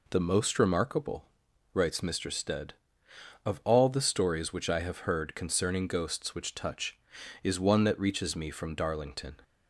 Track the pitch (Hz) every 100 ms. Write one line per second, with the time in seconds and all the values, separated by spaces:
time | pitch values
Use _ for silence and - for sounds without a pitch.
0 | _ 92 87 98 - - 104 87 120 156
1 | 147 - - _ _ _ _ 95 85 -
2 | 87 80 80 - - 73 73 - _ _
3 | _ - - - - 98 - 120 131 135
4 | - - 90 80 80 87 - 85 87 85
5 | - 82 78 - 90 - 90 92 92 87
6 | 82 - - 87 - - 80 - - -
7 | _ - - - 95 90 95 107 107 101
8 | 98 - 87 82 78 - 82 78 80 78
9 | 71 - 67 71 _ _